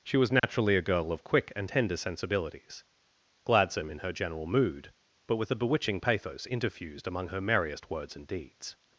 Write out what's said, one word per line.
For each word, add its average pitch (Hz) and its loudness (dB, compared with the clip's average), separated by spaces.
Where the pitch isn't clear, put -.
She - 0
was 127 4
naturally 117 4
a 95 4
girl 87 2
of - -4
quick - 2
and 101 -4
tender 107 0
sensibilities, 90 -4
gladsome 95 4
in 76 -10
her 90 -4
general 82 -4
mood, 87 0
but 113 2
with 110 -2
a 117 2
bewitching 117 0
pathos 95 -2
interfused 98 -4
among 90 -4
her 92 -6
merriest 92 -2
words 73 -8
and 73 -14
deeds. - -10